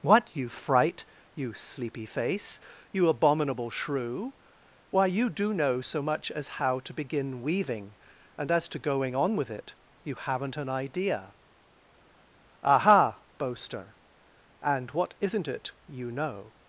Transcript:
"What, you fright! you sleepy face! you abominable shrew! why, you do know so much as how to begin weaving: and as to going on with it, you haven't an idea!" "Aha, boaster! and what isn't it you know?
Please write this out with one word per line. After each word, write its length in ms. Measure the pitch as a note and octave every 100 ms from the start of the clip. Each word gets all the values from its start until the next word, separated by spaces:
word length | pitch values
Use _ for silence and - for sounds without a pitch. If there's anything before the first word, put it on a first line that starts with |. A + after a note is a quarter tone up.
"What, 340 | C#3+ A3+ -
you 140 | C#3+ B2
fright! 560 | - - B2+ C3+ - - - -
you 180 | - B2+
sleepy 540 | G#2+ - - A#2+ - A2
face! 520 | - A#2+ G3+ - - - - -
you 160 | F#3+ F3
abominable 640 | B2 D#3 D#3 C#3+ B2 A#2
shrew! 640 | - - C#3 A#2+ C3 B3 - - _ - - _
why, 160 | F#3+
you 240 | F#3+ F#3+ A#3+
do 240 | E3 G#3
know 260 | G3+ C#3+ B2+
so 200 | - D#3
much 300 | D3 D3+ -
as 160 | D#3 C#3 -
how 220 | C#3 B2+
to 140 | -
begin 480 | C#3+ C3+ D3+ C3+ B2+
weaving: 540 | C3 F#3+ C#3 A2+ G2+ G#2 - - - -
and 120 | C#3+
as 180 | E3+ -
to 100 | C#3
going 360 | D3 C#3 C3
on 200 | B2+ F3
with 160 | G#3 C3
it, 240 | G#2+ - - _ _
you 120 | D3
haven't 420 | B2+ - C3 C3+ C#3
an 120 | C3+
idea!" 680 | C3 C3+ F3 G3 A#2+ F#2+ - _ _ _ _ _ _ _ _ _ _ _ _
"Aha, 560 | C#3 C#3 G#3 G3+ B2+ - _ _
boaster! 560 | C3+ A#2+ - A2+ F#2+ - _ _ _ _ _ _
and 300 | D3 C#3 B2+
what 240 | C#3+ F3 -
isn't 280 | G3 G#3+ D3
it 240 | B2 - - -
you 240 | C3+ A#2+
know? 440 | A#2+ D3+ G2+ G#2+ _